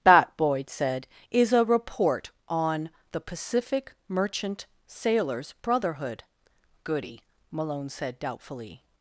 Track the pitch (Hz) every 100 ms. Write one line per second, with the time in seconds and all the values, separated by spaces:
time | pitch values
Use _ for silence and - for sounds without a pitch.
0 | 190 175 131 - 156 135 135 - 131 131
1 | - - _ 240 233 240 226 233 - -
2 | 175 123 - _ _ 165 160 156 160 _
3 | _ 208 - 175 - 240 240 269 - _
4 | _ 185 202 - 196 202 - _ _ -
5 | 233 226 156 120 143 - - 247 202 143
6 | 135 110 _ _ _ _ _ _ - 151
7 | - 117 _ _ _ 156 156 143 139 -
8 | 139 127 139 120 - 131 113 160 _ _